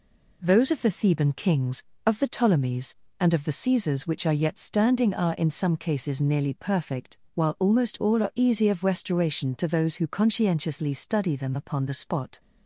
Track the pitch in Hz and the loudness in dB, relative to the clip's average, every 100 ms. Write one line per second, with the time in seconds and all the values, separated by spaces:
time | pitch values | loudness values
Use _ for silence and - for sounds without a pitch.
0 | _ _ _ _ 180 196 262 320 226 - | _ _ _ _ 2 4 4 2 0 2
1 | 202 156 143 - 196 147 127 127 - - | 2 4 2 2 0 2 0 -4 -8 -4
2 | - 214 277 - 233 160 127 123 131 - | -2 0 -2 2 2 2 0 -4 -6 -12
3 | - _ 175 160 147 - - 254 160 139 | -20 _ 0 2 0 -2 0 0 0 -2
4 | - 156 165 151 156 - - 208 226 247 | -2 -2 0 0 0 -2 -4 0 2 2
5 | 233 180 175 - 160 - 180 160 - 143 | 0 0 -2 0 -2 0 -2 -2 -2 -2
6 | - 135 143 147 139 131 - 190 - 127 | -2 0 0 0 -2 -4 -2 -2 -2 -8
7 | - - - - 160 - 190 233 240 - | -8 -20 -10 -2 -2 0 2 2 0 -2
8 | 208 226 214 - 247 214 208 185 190 180 | 0 0 0 0 0 2 0 2 0 -2
9 | - 175 170 - 135 127 165 165 160 - | -2 0 0 0 -4 -2 -2 0 0 0
10 | 160 - 220 - 214 160 160 143 147 139 | -4 0 0 2 0 0 -2 -2 -2 -4
11 | - 214 190 135 135 135 - 143 135 135 | -2 -2 0 -2 -4 -6 -4 -4 -2 -4
12 | - 160 - - _ _ | -2 -4 -4 -14 _ _